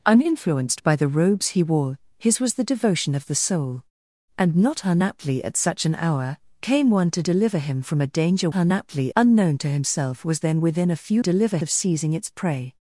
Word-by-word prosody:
Uninfluenced 210 - +3
by 155 -1 +4
the 150 0 +1
robes 175 +8 +2
he 185 - +1
wore, 150 -5 -1 0.2
his 230 0 +2
was 255 -3 0
the 255 - -1
devotion 220 - 0
of 140 0 -5
the 150 - -4
soul; 135 -6 -1 0.5
and 180 -4 +2
not 250 - +2
unaptly 175 -8 -1
at - - -8
such 175 -3 0
an 160 0 +1
hour 150 -4 -3 0.2
came 270 +2 +2
one 185 -6 +3
to 175 - -2
deliver 180 +3 +1
him 140 -3 -4
from 145 +3 -3
a 140 - 0
danger 170 +5 0
unaptly, 175 -7 -1
unknown 220 -10 +5
to 150 - -4
himself, 140 -1 -2
was 160 -2 -1
then 160 -1 0
within 170 +2 +1
a 170 - 0
few 215 +9 -1
deliver 200 -2 +1
of 160 - -4
seizing 160 -4 0
its 165 - -5
prey. 130 -8 -5
165 Hz, 195 wpm, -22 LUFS, 145-195 Hz, 0.5 s, unknown